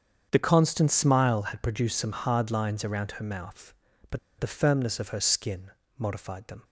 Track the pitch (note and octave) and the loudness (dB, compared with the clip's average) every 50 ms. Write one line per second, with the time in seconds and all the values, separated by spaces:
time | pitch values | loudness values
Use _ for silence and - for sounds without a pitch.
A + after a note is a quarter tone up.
0 | _ _ _ _ _ _ - C3+ - - E3+ E3 D#3+ - - - D#3+ C#3+ - - | _ _ _ _ _ _ 2 2 4 6 6 6 6 4 2 2 2 2 2 2
1 | - C#3+ C3 C3 C3 B2+ A#2 G#2+ G2+ - - - - B2 G#2+ - B2 A2+ - - | 4 4 4 6 4 4 2 0 -2 -4 -8 -6 -6 -6 -2 -2 -2 -2 -2 -4
2 | - A2 G#2+ - - C3 A#2+ A#2+ A#2 G#2+ A2+ A2 G#2+ G#2 G#2 G#2 - G#2 G#2 G#2 | -6 -6 -6 -4 -2 0 0 0 0 0 -2 -2 -2 -2 -4 -4 -4 -4 -4 -4
3 | G2+ G2 - - A2 G#2 G2+ F#2 E2+ E2+ - - - - _ _ _ _ _ _ | -6 -6 -8 -8 -8 -8 -8 -8 -10 -12 -16 -18 -20 -20 _ _ _ _ _ _
4 | - _ - - _ _ _ _ - - - - - D3 C#3+ C#3 B2+ A2+ - - | -10 _ -10 -10 _ _ _ _ -8 -8 -2 2 2 4 4 4 0 -2 -4 -6
5 | G#2+ - - G2+ - - - - - A2+ G2 F2+ F#2 F#2+ _ _ _ _ _ - | -8 -6 -4 -2 0 0 0 0 -2 -8 -8 -8 -12 -18 _ _ _ _ _ -4
6 | A#2 G#2 G2 - - - F#2 F#2+ A2 - - A2+ - _ | -4 -4 -4 -6 -8 -10 -12 -12 -12 -16 -16 -16 -16 _